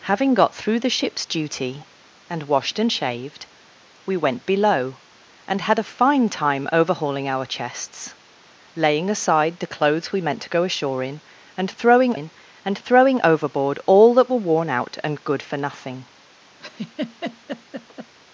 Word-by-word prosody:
Having 260 Hz, +7 st, +2 dB
got -, -, +3 dB
through 225 Hz, +1 st, -1 dB
the 255 Hz, -, -1 dB
ship's -, -, -2 dB
duty, 145 Hz, -3 st, -5 dB, 0.4 s
and 170 Hz, -3 st, -7 dB
washed 145 Hz, -, -1 dB
and 230 Hz, +2 st, +1 dB
shaved, 130 Hz, -, -5 dB, 0.6 s
we 190 Hz, -1 st, -3 dB
went 150 Hz, -7 st, -2 dB
below, 190 Hz, -10 st, +1 dB, 0.5 s
and 190 Hz, +1 st, -2 dB
had 220 Hz, +1 st, +2 dB
a 225 Hz, -, -4 dB
fine 255 Hz, -1 st, +3 dB
time 145 Hz, -7 st, -2 dB
overhauling 160 Hz, -5 st, 0 dB
our 130 Hz, -1 st, -3 dB
chests, 125 Hz, -, -8 dB, 0.6 s
laying 160 Hz, +4 st, +1 dB
aside 170 Hz, -5 st, +1 dB
the 175 Hz, -, -8 dB
clothes 155 Hz, +1 st, 0 dB
we 195 Hz, -, -1 dB
meant 150 Hz, -6 st, -4 dB
to -, -, -10 dB
go 170 Hz, 0 st, +1 dB
ashore 140 Hz, -8 st, -3 dB
in 140 Hz, +4 st, -9 dB, 0.3 s
and 190 Hz, 0 st, -3 dB
throwing 240 Hz, +2 st, +4 dB
in 155 Hz, -2 st, -10 dB, 0.3 s
and 195 Hz, 0 st, -3 dB
throwing 255 Hz, +1 st, +5 dB
overboard 145 Hz, -3 st, +1 dB
all 220 Hz, +6 st, +8 dB
that 255 Hz, -1 st, +6 dB
were 255 Hz, -, 0 dB
worn 165 Hz, -7 st, 0 dB
out 125 Hz, -1 st, -3 dB
and 150 Hz, -2 st, -5 dB
good 140 Hz, -3 st, -3 dB
for 150 Hz, -, -7 dB
nothing. 135 Hz, -2 st, -9 dB
165 Hz, 150 wpm, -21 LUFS, 140-210 Hz, 0.6 s, all